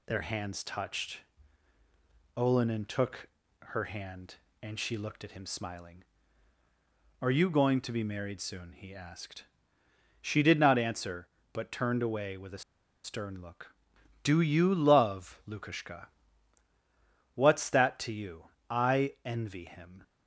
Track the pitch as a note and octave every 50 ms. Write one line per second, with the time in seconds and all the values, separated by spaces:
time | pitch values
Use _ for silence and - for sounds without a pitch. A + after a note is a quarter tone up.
0 | _ - A#2 G2+ F#2+ G2 A2 G#2+ G#2 G2+ F#2+ - - - - G#2+ F#2+ - - -
1 | - - - - - _ _ _ - _ _ _ _ _ _ _ _ _ _ _
2 | _ _ _ _ _ _ _ B2+ B2 B2 B2+ B2 A#2+ A2+ A2+ A2 G#2 - - -
3 | B2+ - - - - _ _ _ _ _ _ _ - - - A2+ G2+ F#2+ G2 G#2
4 | G2 F#2+ F#2 F#2 F#2 F2+ - - _ _ _ _ - G#2+ G#2+ - - - A#2 G#2
5 | G#2 A2 - - - G2+ - F#2+ G2 - - - G2+ F2+ F2+ F2 F2 E2+ F2 F2
6 | - _ _ _ _ _ _ _ _ _ _ _ _ _ _ _ _ _ _ _
7 | _ _ _ _ B2+ B2+ C3 D3 F3+ F#3+ D#3 D3 C#3 C3+ C3+ C3 - - A#2 A#2
8 | A2 G#2 G#2 G2+ G2+ G2+ G2+ F#2 - - G2+ F#2 F2 E2+ E2+ - G2 F#2+ F#2+ F#2+
9 | F2+ E2+ E2+ - - - - - - _ _ _ _ _ _ _ _ _ _ _
10 | _ _ _ _ - - - A#2+ C3+ D#3 E3 D3 D3+ C#3 B2+ B2 A#2 A2+ A2 -
11 | - G#2 F2+ F2 E2+ _ _ _ _ _ _ A2+ G#2+ _ - - B2+ A#2+ B2 A#2+
12 | A#2+ A#2 A2 G#2+ G2+ G2 F#2+ F#2+ F#2+ F#2+ F#2 F#2+ - _ _ _ _ _ _ _
13 | - - - A#2 G#2 G2 G2 F2+ F2 F2 F2+ _ - - _ _ _ _ _ _
14 | _ - _ _ _ C#3+ D3 E3 E3+ D3+ D3 D#3+ F3 F#3 G3 F3 D3 D3 D3 C#3
15 | A#2 G#2 G2 F#2+ F2+ - - - _ G#2+ G#2+ G2+ - G2 F2 - - - F2 E2+
16 | F2 _ _ _ _ _ _ _ _ _ _ _ _ _ _ _ _ _ _ _
17 | _ _ _ _ _ _ _ B2 B2+ D3+ D#3 D3+ - - - C3 B2+ C3+ - -
18 | - A#2+ A2 G#2 G#2 F#2 E2 E2 - - _ _ _ _ A#2 A#2+ B2 B2+ C3+ C3+
19 | C#3 C#3 - _ _ B2 A#2 A#2 A2+ G#2 F#2 F2+ E2+ - - - E2+ F2 F#2 G2
20 | - _ _ _ _